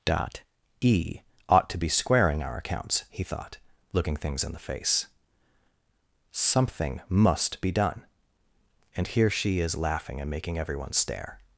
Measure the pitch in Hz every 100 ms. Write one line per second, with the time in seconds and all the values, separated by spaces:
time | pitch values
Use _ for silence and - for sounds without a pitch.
0 | - 82 - - _ _ _ _ 127 98
1 | 80 - _ _ - 92 - 87 85 -
2 | - 127 90 76 65 - - - - -
3 | - - 92 - - - - _ _ 92
4 | 80 76 78 69 - - - 67 - -
5 | - _ _ _ _ _ _ _ _ _
6 | _ _ _ - - 131 131 - 73 85
7 | - 92 107 78 - - 92 90 98 -
8 | - _ _ _ _ _ _ _ _ -
9 | 87 117 110 - 104 90 82 80 80 78
10 | - 69 71 76 85 82 78 71 67 -
11 | - 50 - - _